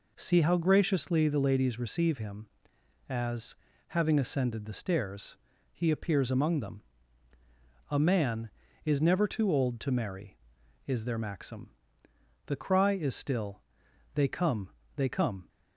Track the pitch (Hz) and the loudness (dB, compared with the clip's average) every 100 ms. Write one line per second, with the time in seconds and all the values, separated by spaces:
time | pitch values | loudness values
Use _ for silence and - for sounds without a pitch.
0 | _ - - 175 156 180 165 196 190 185 | _ -10 2 2 4 2 4 4 4 -2
1 | - 165 156 143 135 135 131 113 120 - | 0 2 2 2 2 2 0 -2 -6 0
2 | 170 143 107 101 107 _ _ _ _ _ | 0 0 -6 -8 -14 _ _ _ _ _
3 | - 127 120 120 - - _ _ _ 175 | -6 -4 -2 -4 -8 -12 _ _ _ -2
4 | 156 147 131 147 127 110 107 - - 165 | 2 2 2 0 -2 -2 -8 -8 -2 -2
5 | 98 98 - - _ _ _ _ 165 151 | -2 -8 -12 -16 _ _ _ _ 0 0
6 | - 147 123 127 151 165 101 98 _ _ | 2 2 2 2 2 0 -4 -12 _ _
7 | _ _ _ - _ _ _ _ _ 143 | _ _ _ -20 _ _ _ _ _ 0
8 | 160 190 131 113 113 _ _ _ 156 143 | 2 2 2 -2 -8 _ _ _ -2 2
9 | 160 185 202 - 214 147 127 120 - 127 | 2 2 0 0 2 2 0 -2 -2 -2
10 | 107 95 101 _ _ _ _ _ - 123 | -2 -8 -14 _ _ _ _ _ -4 -4
11 | 113 113 107 101 - 107 104 _ _ _ | -2 -4 -4 -6 -10 -12 -14 _ _ _
12 | _ _ _ _ - 139 - 190 196 196 | _ _ _ _ -6 -6 2 4 4 2
13 | 151 - - 123 104 98 _ _ _ _ | -2 -2 -2 -2 -2 -8 _ _ _ _
14 | _ 147 143 - 175 113 95 _ _ - | _ -2 0 0 0 0 -6 _ _ -4
15 | 135 - 147 95 - _ _ | -2 0 -2 -2 -12 _ _